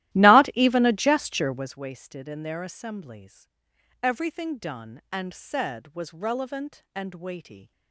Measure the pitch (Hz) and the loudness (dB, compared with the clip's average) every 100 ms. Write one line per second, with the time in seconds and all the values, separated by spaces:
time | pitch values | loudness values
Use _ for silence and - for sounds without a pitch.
0 | _ 190 202 240 285 - 254 247 240 208 | _ 6 10 10 8 2 2 4 2 2
1 | 277 294 - - 139 127 135 139 139 127 | 2 2 -2 -4 -4 -4 -10 -10 -12 -12
2 | - 139 135 151 156 160 180 - 233 208 | -16 -14 -10 -10 -8 -8 -10 -12 -12 -12
3 | 147 110 98 _ _ _ _ _ _ _ | -14 -18 -20 _ _ _ _ _ _ _
4 | 254 247 330 - 330 269 170 123 113 120 | -2 -2 -6 -6 -8 -6 -8 -10 -12 -18
5 | _ 190 185 - - 285 175 117 139 160 | _ -8 -8 -12 -8 -6 -4 -8 -12 -10
6 | 165 160 214 247 262 269 294 - _ 196 | -10 -6 -6 -4 -6 -8 -10 -14 _ -10
7 | 196 175 185 175 - 98 95 _ _ | -10 -10 -10 -12 -14 -20 -20 _ _